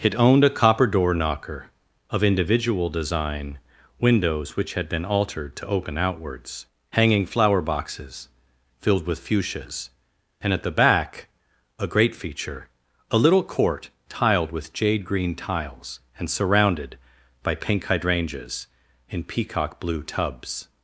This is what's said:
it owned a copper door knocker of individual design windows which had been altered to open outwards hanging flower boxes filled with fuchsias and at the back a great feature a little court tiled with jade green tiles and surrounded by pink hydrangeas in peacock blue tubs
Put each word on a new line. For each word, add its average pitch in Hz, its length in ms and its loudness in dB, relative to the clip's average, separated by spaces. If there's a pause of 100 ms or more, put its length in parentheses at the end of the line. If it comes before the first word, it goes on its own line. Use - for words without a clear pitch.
it 104 140 0
owned 127 280 6
a 143 60 6
copper 117 380 4
door 92 260 2
knocker 78 560 -4 (400)
of 101 140 0
individual 98 680 2
design 76 680 -4 (400)
windows 87 580 2
which - 160 -4
had 82 160 -4
been 85 160 -2
altered 101 520 -2
to - 100 -10
open 90 280 -2
outwards 82 720 -6 (280)
hanging 110 340 4
flower 104 340 2
boxes 76 640 -6 (540)
filled 95 240 2
with 85 140 -2
fuchsias - 720 -4 (500)
and 98 120 0
at 90 100 -2
the 92 80 -2
back 95 560 2 (500)
a 101 80 -4
great 110 300 2
feature 76 520 -10 (440)
a 113 80 4
little 165 240 6
court - 480 -2 (180)
tiled 90 440 0
with 80 200 -6
jade 107 320 0
green 90 320 -2
tiles - 640 -8 (180)
and 85 120 -6
surrounded 95 680 2 (440)
by 82 120 -2
pink 101 300 -2
hydrangeas 85 840 -2 (420)
in 87 120 -4
peacock 80 580 -4
blue 82 220 -4
tubs - 680 -8 (140)